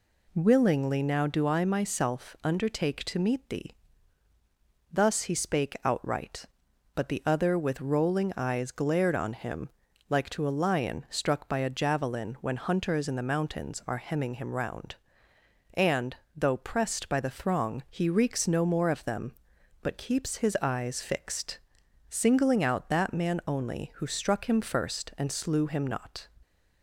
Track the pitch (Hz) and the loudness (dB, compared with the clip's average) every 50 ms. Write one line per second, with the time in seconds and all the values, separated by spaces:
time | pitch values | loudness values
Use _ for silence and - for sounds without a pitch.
0 | _ _ _ _ _ - - 170 160 208 247 269 254 202 156 139 135 135 139 139 | _ _ _ _ _ -6 -4 2 6 6 8 8 8 6 4 4 2 2 2 2
1 | 139 143 143 147 147 147 143 156 147 147 151 165 180 190 196 202 208 - - - | 2 2 2 2 0 2 2 2 2 2 2 2 2 2 2 0 -2 -2 0 0
2 | 147 123 123 135 - - - _ - 156 165 185 220 220 - - 170 143 139 - | 0 0 0 -4 -10 -18 -20 _ -2 0 0 0 0 -2 -2 0 -2 -2 -2 -2
3 | - - - 175 180 214 262 262 _ _ - - - - - _ _ _ _ _ | -8 -4 -2 0 2 2 2 0 _ _ -8 -8 -8 -12 -18 _ _ _ _ _
4 | _ _ _ _ _ _ _ _ _ _ _ _ _ _ _ _ _ _ - 190 | _ _ _ _ _ _ _ _ _ _ _ _ _ _ _ _ _ _ 2 4
5 | 202 220 - - - - 175 - - - - 151 143 - - - - 127 120 - | 4 4 4 0 -2 -2 -2 -4 -2 0 0 0 0 0 -4 -4 0 0 0 0
6 | - - 117 - - - - - - _ _ _ _ _ _ _ _ _ _ - | -2 -4 -4 -4 -4 -8 -14 -16 -16 _ _ _ _ _ _ _ _ _ _ -4
7 | 139 - 143 - - 147 156 156 175 175 180 175 151 135 131 - 131 139 147 147 | -2 -2 -4 -2 2 0 2 2 2 2 2 2 0 -2 -2 -2 -2 2 2 4
8 | 156 175 185 190 196 190 - - 131 127 127 123 127 127 - - 143 143 156 175 | 4 4 2 0 0 0 -2 -2 -2 -2 0 -2 -2 -4 -4 -2 0 2 2 4
9 | 185 180 151 101 80 110 110 - - 120 - 82 - 131 _ _ _ _ _ _ | 2 2 2 0 -2 -4 -6 -6 -6 -6 -6 -6 -8 -10 _ _ _ _ _ _
10 | _ _ 143 139 135 - - - 151 143 139 147 170 196 190 160 123 - - - | _ _ 0 0 0 0 -4 -2 -2 0 0 0 2 2 2 2 0 -2 -4 -6
11 | - - - - - - 147 - - _ 139 135 131 131 131 - 147 147 151 147 | -10 -8 -8 -4 0 0 0 0 0 _ -2 -2 0 -2 -2 0 0 2 2 2
12 | 147 123 120 117 110 98 - - - 131 127 120 - - 180 185 - - 165 151 | 0 -2 -4 -4 -6 -6 -8 -6 -4 -4 -4 -2 0 0 0 0 2 0 0 0
13 | 143 139 131 127 123 127 139 151 151 151 - - 73 71 - - - - 123 127 | 0 -2 -2 -2 -2 0 0 0 0 -2 -4 -8 -8 -8 -10 -10 -6 -6 -6 -6
14 | - - 160 151 139 120 123 120 - 120 123 127 120 104 - 55 - - - _ | -4 -2 -2 -2 -2 -2 -4 -6 -8 -6 -4 -4 -4 -4 -6 -10 -12 -14 -16 _
15 | _ _ _ _ _ _ _ _ _ _ _ _ _ _ - - 190 175 143 127 | _ _ _ _ _ _ _ _ _ _ _ _ _ _ 0 2 4 4 4 2
16 | 120 127 - - _ _ _ 156 151 139 131 127 - - - 233 220 - - - | 0 -4 -8 -12 _ _ _ 0 2 2 2 0 -4 -2 0 0 0 0 -2 -6
17 | - - 139 139 131 131 - - - 190 185 165 117 110 110 123 - - - - | -4 -2 -2 0 0 -2 -6 -2 -2 0 0 2 0 -2 -2 -6 -10 -12 -4 0
18 | 175 170 165 208 240 240 - - - 185 165 165 170 175 170 170 175 170 151 - | 0 2 4 4 2 2 0 -2 0 2 2 4 4 2 2 2 2 2 0 0
19 | - - 113 - - 131 - - _ _ - _ - _ - - - 156 - - | -2 -6 -4 -4 -6 -10 -12 -16 _ _ -20 _ -20 _ -20 -6 -6 -6 -6 -4
20 | - - 247 269 - - - - - 214 202 - - 135 127 123 123 123 127 - | -4 -2 -2 -2 -2 -4 -4 0 0 0 0 2 0 0 0 0 -2 -4 -6 -6
21 | - - - - _ - - - - - - - - _ _ _ _ _ _ - | -4 -4 -6 -6 _ -8 -8 -8 -8 -10 -12 -14 -18 _ _ _ _ _ _ -20
22 | _ - - - - 226 254 262 269 262 254 220 156 127 127 - - - 147 165 | _ -10 -6 2 4 4 6 6 4 4 4 4 4 2 2 0 0 0 0 0
23 | 185 - - 165 170 170 175 170 - - 143 135 127 117 - - 151 - - - | 2 0 0 -2 0 0 -2 -2 -2 -2 -2 -2 -2 -4 -4 -6 -8 -10 -8 -8
24 | 156 139 - - - - 202 - - - 226 220 214 - - 127 85 - - - | -6 -6 -6 -4 0 0 0 0 2 0 0 0 0 0 -2 -2 -2 -2 -4 -8
25 | - - - - 143 135 - - - 170 151 151 151 147 156 143 143 131 - - | -8 -12 -6 -4 -4 -4 -4 -4 -2 0 2 2 2 0 0 -2 -2 -2 -4 -6
26 | - - _ - - - _ - - _ _ _ _ _ _ _ | -8 -12 _ -18 -18 -18 _ -20 -20 _ _ _ _ _ _ _